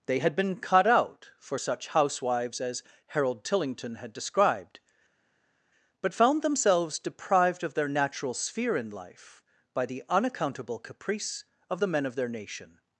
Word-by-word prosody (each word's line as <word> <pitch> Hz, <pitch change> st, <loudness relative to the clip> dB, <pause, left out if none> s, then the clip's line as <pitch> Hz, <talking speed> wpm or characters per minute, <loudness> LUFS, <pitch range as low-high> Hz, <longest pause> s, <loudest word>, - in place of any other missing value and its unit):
They 130 Hz, 0 st, +1 dB
had 170 Hz, +4 st, +1 dB
been 195 Hz, -1 st, 0 dB
cut 185 Hz, +3 st, +6 dB
out 240 Hz, -, +3 dB
for -, -, -6 dB
such -, -, -4 dB
housewives 125 Hz, -6 st, +1 dB
as 125 Hz, 0 st, -4 dB, 0.2 s
Harold 125 Hz, -7 st, -1 dB
Tillington 130 Hz, -10 st, -2 dB
had 120 Hz, -2 st, -13 dB
described, -, -, +1 dB, 1.2 s
but 190 Hz, -1 st, -2 dB
found 270 Hz, +7 st, +5 dB
themselves 195 Hz, -, +3 dB
deprived 180 Hz, -2 st, +2 dB
of 165 Hz, -6 st, -4 dB
their 150 Hz, -1 st, 0 dB
natural 140 Hz, -4 st, -1 dB
sphere 230 Hz, -, -1 dB
in 110 Hz, -, -4 dB
life 90 Hz, -4 st, -16 dB, 0.3 s
by 130 Hz, -1 st, 0 dB
the 130 Hz, +1 st, -9 dB
unaccountable 200 Hz, +8 st, -1 dB
caprice 215 Hz, -, -6 dB, 0.2 s
of -, -, -4 dB
the 205 Hz, -, +2 dB
men 150 Hz, -6 st, 0 dB
of 130 Hz, -3 st, -5 dB
their 125 Hz, -2 st, -2 dB
nation. 100 Hz, -7 st, -10 dB
150 Hz, 150 wpm, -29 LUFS, 125-195 Hz, 1.2 s, cut